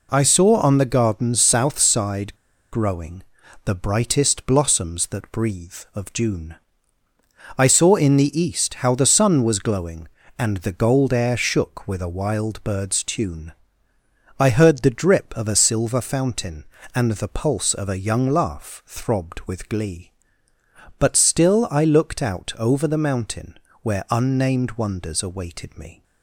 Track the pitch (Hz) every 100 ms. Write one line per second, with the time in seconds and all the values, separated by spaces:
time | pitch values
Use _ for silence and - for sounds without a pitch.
0 | _ 135 143 - 196 226 143 139 131 131
1 | 113 107 120 120 - 120 113 - - 123
2 | 101 98 101 _ _ _ _ 117 107 87
3 | 80 90 - _ - - - 92 104 104
4 | 120 - 143 - - 135 135 - 85 85
5 | - 101 - 113 113 92 85 - - 104
6 | 92 - 113 92 80 - _ _ _ _
7 | _ _ _ _ - - 131 - 170 196
8 | 143 139 143 160 175 - - - 127 127
9 | 139 - 208 151 113 104 117 101 85 82
10 | 82 _ - - 113 98 101 90 113 135
11 | 135 123 120 120 - 156 - - - 95
12 | 90 92 101 110 110 104 110 98 98 -
13 | - - 101 82 80 - _ _ _ _
14 | _ _ _ - 135 110 165 139 135 -
15 | 165 185 - - 110 101 - 113 113 123
16 | - 135 131 - 95 78 - - - 127
17 | 120 107 104 - 156 110 - - 98 98
18 | 101 117 131 156 120 73 - - _ -
19 | - 104 85 - - 92 - 107 107 87
20 | - _ _ _ _ _ _ - - -
21 | 139 - - - 170 214 240 143 160 151
22 | 156 - 123 90 - - 113 139 156 156
23 | 151 127 107 - - - _ _ 117 98
24 | - 117 131 131 131 127 123 110 107 92
25 | 85 - 95 95 87 - - - 80 -
26 | _ _